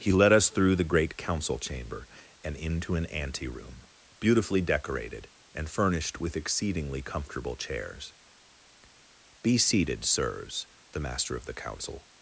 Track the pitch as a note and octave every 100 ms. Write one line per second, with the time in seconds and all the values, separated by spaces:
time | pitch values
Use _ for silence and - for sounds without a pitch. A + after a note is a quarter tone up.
0 | G2+ F#2+ G2+ G#2+ - - F#2+ F#2 E2 E2+
1 | D#2 - - E2 - B1 - B1+ A1+ A#1
2 | - - - - - D2 D#2+ E2 - E2+
3 | D#2+ D#2 C#2 - B1+ A#1 - - - -
4 | - - G#2+ A#2 - G2 E2 D2+ - C2
5 | A1+ A1 - - - - D#2 - G2 E2+
6 | - - E2 E2 D#2 - G#2 E2+ C#2+ C2+
7 | - D#2+ C#2 C2 A#1+ B1 - B1+ G1+ -
8 | - - - - - _ - _ - -
9 | - - - - A2+ B2 - G#2 D2 A#1
10 | - - B1+ G1+ - - - - - D#2+
11 | C2+ B1+ - B1 - - - G#1 - -
12 | - -